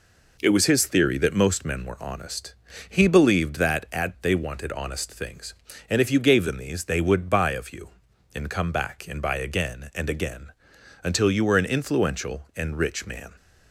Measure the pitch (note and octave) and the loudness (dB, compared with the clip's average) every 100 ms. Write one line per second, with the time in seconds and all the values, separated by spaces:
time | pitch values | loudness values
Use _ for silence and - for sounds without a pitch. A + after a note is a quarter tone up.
0 | _ _ _ _ - G2+ - C#3+ - G2 | _ _ _ _ 4 4 4 2 2 2
1 | C#2+ C2+ D#2+ G2 G2 F#2 D#2 C2 B1 B1 | 2 2 0 4 2 2 -4 -6 -8 -10
2 | C#2 C2+ - - - - _ - - - | -10 -10 -10 -12 -12 -20 _ -20 -4 2
3 | G3 F#3 C3+ F#2+ D#2 D2 E2+ D#2 - E2+ | 6 8 8 4 0 0 0 0 -4 -6
4 | F2 - F2 F#2 D#2 C#2 - C#2 C2+ C2 | -6 -4 0 0 -2 -8 -8 -8 -8 -8
5 | - - A#1+ - - - - - - A2+ | -10 -10 -12 -12 -16 -18 -20 -20 -2 0
6 | B2 C3+ B2+ B2+ E2 C2+ B1+ E2+ - E2 | 2 4 6 4 4 -6 -8 -8 -2 0
7 | E2+ F#2+ F2+ G2+ E2+ C2 - - - _ | 4 2 2 2 2 -2 -8 -16 -18 _
8 | _ _ _ - D2 - E2+ D#2 C2 - | _ _ _ -10 -6 -4 -2 -2 -6 -10
9 | - C#2+ C#2+ C#2 C2+ E2 C#2+ B1 C#2 - | -12 -6 -4 -4 -4 -4 -6 -8 -12 -6
10 | D#2+ D2+ D#2 B1+ D2+ _ _ - - - | -6 -4 -6 -8 -18 _ _ -20 -20 -8
11 | F2 F2 G2+ G2 G#2+ G2 F2+ C#3 C#3+ C#3 | -4 2 2 4 4 2 2 -4 -2 0
12 | F2+ C2+ - C2 - - D#2+ D2+ D#2+ - | 0 -2 -8 -10 -12 -8 -6 -2 -2 -4
13 | - A1+ A#1+ - _ _ _ | -10 -12 -14 -20 _ _ _